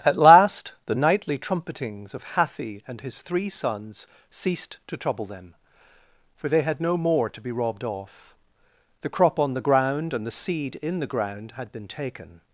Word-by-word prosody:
At 145 - +3
last 170 +6 +9
the - - -1
nightly 150 +2 +2
trumpetings 130 - -7
of - - -11
Hathi 105 -2 -1
and 125 -3 -11
his 130 -3 -10
three 180 +3 -3
sons 110 - -6 0.2
ceased 180 -2 -3
to - - -7
trouble 110 - -4
them; 95 -3 -15 0.9
for - - -5
they 160 +1 +3
had 160 +1 -3
no 170 +1 0
more 165 -8 +1
to 110 - -15
be 125 - -7
robbed 115 -1 -4
off. 100 -4 -9 0.7
The - - -5
crop 175 -2 +3
on 145 -3 +1
the 130 - -4
ground 140 +3 +1
and 110 - -4
the 115 - -6
seed 155 -7 -2
in 165 +4 -5
the 140 - -3
ground 105 -1 -6
had 125 -5 -9
been 110 -2 -13
taken. 125 - -10
135 Hz, 180 wpm, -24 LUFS, 110-165 Hz, 0.9 s, last